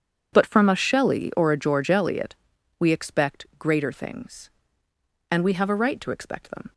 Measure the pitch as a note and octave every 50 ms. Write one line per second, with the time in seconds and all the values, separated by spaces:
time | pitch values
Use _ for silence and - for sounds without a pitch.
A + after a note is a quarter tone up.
0 | _ _ _ _ _ _ _ - - - - A3 G#3 G3 F#3 - - - - C4+
1 | C4+ F#3 B2+ - E2 - - - E3 D#3 D3+ D3+ - D3+ C#3+ C#3 C#3 - F3+ G#3
2 | F3+ D3 - - - - - _ _ _ _ _ _ _ _ _ F3 E3 D#3+ -
3 | - - _ E3 D3 C#3+ - _ - _ _ _ - D#3 D#3 D3+ C#3+ C3 - -
4 | - - - - - - - - - - _ _ _ _ _ _ _ _ _ _
5 | _ _ _ _ _ _ E3+ F3 F3 G3 F#3+ E3+ G3 F#3+ G#3 G3+ A3+ C4+ - -
6 | - B2+ A2 - - _ - - - - - - - - _